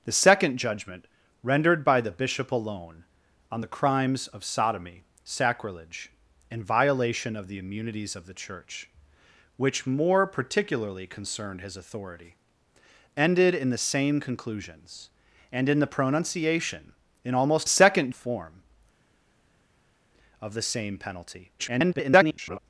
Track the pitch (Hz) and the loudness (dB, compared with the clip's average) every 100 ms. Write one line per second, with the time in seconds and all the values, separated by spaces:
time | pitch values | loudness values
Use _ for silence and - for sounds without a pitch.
0 | - - 185 196 170 123 120 104 - 90 | -2 6 8 8 4 0 -4 -6 -10 -16
1 | _ _ _ _ 120 143 160 170 143 127 | _ _ _ _ 0 2 4 4 4 2
2 | 113 92 131 - 123 123 107 98 85 82 | 0 -4 -4 -4 -2 -4 -4 -10 -12 -20
3 | - _ _ _ _ 117 113 - 143 135 | -20 _ _ _ _ -8 -8 0 2 4
4 | 131 131 - 104 - - 113 101 87 90 | 2 0 -4 -12 -6 0 0 0 -10 -18
5 | _ _ - - 127 117 110 87 82 - | _ _ -14 0 0 0 -8 -10 -16 -18
6 | - _ _ _ _ 117 101 113 143 131 | -18 _ _ _ _ -10 0 4 4 2
7 | 120 113 120 110 95 98 92 104 113 107 | 0 -2 -6 -8 -8 -10 -8 -8 -6 -6
8 | 104 98 90 92 - 90 - - - - | -8 -10 -14 -16 -14 -14 -14 -16 -16 -20
9 | _ _ _ _ _ - 135 - 135 135 | _ _ _ _ _ -2 -2 0 -2 0
10 | 165 190 190 - 127 208 208 127 104 95 | 4 4 2 -2 -2 -2 0 -4 -4 -8
11 | 92 - 101 - 104 92 98 92 - 110 | -12 -12 -10 -8 -8 -8 -12 -14 -12 -12
12 | 95 85 85 _ _ _ _ _ _ - | -12 -16 -20 _ _ _ _ _ _ -20
13 | _ - 156 180 185 175 131 117 - 143 | _ 0 4 6 6 4 0 0 0 0
14 | 139 147 131 120 - 107 90 78 85 - | 2 0 -2 -8 -6 -8 -10 -16 -20 -20
15 | - _ _ _ _ 123 131 147 139 - | -20 _ _ _ _ -2 2 2 2 0
16 | 135 147 175 180 160 165 - 78 - _ | 0 0 -2 -2 -2 -2 -4 -10 -16 _
17 | _ _ 123 127 139 156 - - 190 196 | _ _ -2 2 4 2 2 8 8 8
18 | 131 - 123 113 82 87 _ _ _ _ | -2 -6 -6 -6 -8 -20 _ _ _ _
19 | _ _ _ _ _ _ _ _ _ _ | _ _ _ _ _ _ _ _ _ _
20 | _ _ _ _ 107 110 - 123 104 98 | _ _ _ _ -10 -6 -4 -4 -4 -8
21 | - 92 85 - 90 _ - 123 175 175 | -10 -12 -14 -18 -20 _ -4 0 2 0
22 | 139 180 156 - - - | 6 6 6 0 -12 -12